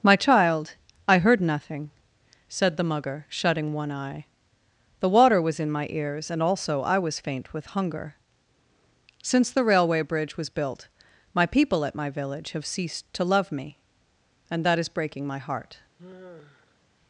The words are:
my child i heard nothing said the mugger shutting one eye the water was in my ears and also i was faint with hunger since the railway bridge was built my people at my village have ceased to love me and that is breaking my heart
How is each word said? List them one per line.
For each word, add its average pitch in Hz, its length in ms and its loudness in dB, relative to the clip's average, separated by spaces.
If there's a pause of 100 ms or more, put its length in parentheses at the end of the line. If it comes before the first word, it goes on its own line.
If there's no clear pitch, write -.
my 196 120 8
child 175 580 2 (340)
i 190 120 6
heard 208 220 4
nothing 151 500 -4 (560)
said 175 300 0
the 175 80 0
mugger 151 420 -4
shutting 156 460 -2
one 147 180 -4
eye 139 360 -8 (760)
the 190 80 0
water 220 320 6
was 160 180 -2
in 156 100 -2
my 147 200 -2
ears 151 420 -6
and 165 100 -4
also 165 420 0
i 190 180 0
was 160 200 -4
faint 131 320 -8
with - 220 -10
hunger 175 400 -6 (1120)
since 254 260 2
the 262 140 0
railway 175 380 4
bridge 156 360 -4
was 160 120 -6
built - 380 -6 (460)
my 175 140 2
people 214 360 2
at 139 120 -6
my 147 160 -6
village 143 400 -8
have 156 140 -6
ceased - 480 -8
to 185 100 -4
love 190 280 2
me 143 280 -10 (720)
and 165 160 -2
that 170 120 2
is 165 120 -4
breaking 151 360 -6
my 139 120 -6
heart 131 420 -8 (1300)